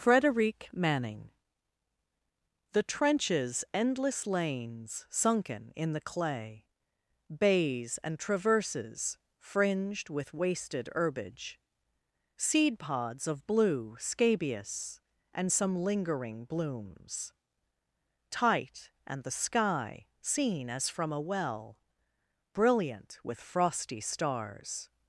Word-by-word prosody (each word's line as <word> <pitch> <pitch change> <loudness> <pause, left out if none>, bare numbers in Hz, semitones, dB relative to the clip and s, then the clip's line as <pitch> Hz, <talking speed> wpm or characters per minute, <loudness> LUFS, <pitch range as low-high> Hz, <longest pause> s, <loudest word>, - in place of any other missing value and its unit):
Frederic 240 -3 +5
Manning 135 - -1 1.4
THE 210 - +5
TRENCHES 200 - +2
ENDLESS 260 +6 +1
lanes 125 - -3
sunken 180 - +1
in 160 +1 -2
the 155 0 -3
clay, 115 -13 -5 0.6
Bays, 150 - +3
and 160 0 -4
traverses, 210 +4 +1 0.2
fringed 200 0 0
with 145 -2 -5
wasted 175 -6 -2
herbage, 165 - -3 0.8
Seed 305 -8 +4
pods 135 -3 -4
of 150 -3 -4
blue 160 - +2
scabious, 160 - 0 0.3
and 180 +1 +1
some 190 -2 +4
lingering 160 - -2
blooms; 125 - -6 1.0
tight - - +1
And 135 -1 -8
the - - -5
sky, 140 - 0 0.2
seen 190 - 0
as 130 +2 0
from 165 -3 -3
a 145 - -3
well, 125 - -4 0.7
Brilliant 200 - +2
with 120 - -7
frosty 175 -9 0
stars. 110 -3 -4
160 Hz, 95 wpm, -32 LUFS, 125-200 Hz, 1.4 s, Frederic